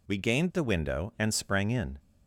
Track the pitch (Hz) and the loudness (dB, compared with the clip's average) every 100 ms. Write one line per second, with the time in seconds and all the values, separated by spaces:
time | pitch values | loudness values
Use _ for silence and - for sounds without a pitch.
0 | - 98 113 123 180 180 131 87 71 67 | -2 -2 2 2 2 0 0 0 0 -2
1 | 95 - 110 - - 98 101 123 76 69 | -4 -2 0 0 0 0 2 -2 -4 -8
2 | _ _ | _ _